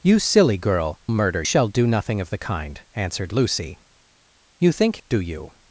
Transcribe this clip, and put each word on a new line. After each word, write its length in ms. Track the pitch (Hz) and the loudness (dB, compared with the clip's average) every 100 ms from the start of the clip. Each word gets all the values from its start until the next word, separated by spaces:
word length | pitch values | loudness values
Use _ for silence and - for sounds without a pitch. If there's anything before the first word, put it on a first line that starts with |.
"You 140 | 180 214 | 4 4
silly 400 | - 214 160 98 | 4 4 4 2
girl, 420 | 104 90 78 - - | 0 0 -2 -6 -4
murder 320 | 113 101 87 | 0 0 0
shall 260 | 78 156 113 | 0 0 2
do 180 | 123 120 | 2 2
nothing 320 | 110 - 107 | 0 -2 -6
of 100 | 90 | -4
the 80 | - | -8
kind!" 440 | - 90 76 69 - | -6 -6 -8 -14 -12
answered 380 | - 92 - 90 | -6 -6 -6 -4
Lucy. 480 | 107 120 - 82 - _ _ _ _ _ _ _ _ | -2 0 -2 -8 -14 _ _ _ _ _ _ _ _
"You 140 | 175 | 0
think 240 | - 226 - _ | 2 -2 -2 _
do 140 | 113 | -4
you? 300 | 85 76 78 _ _ | -4 -10 -12 _ _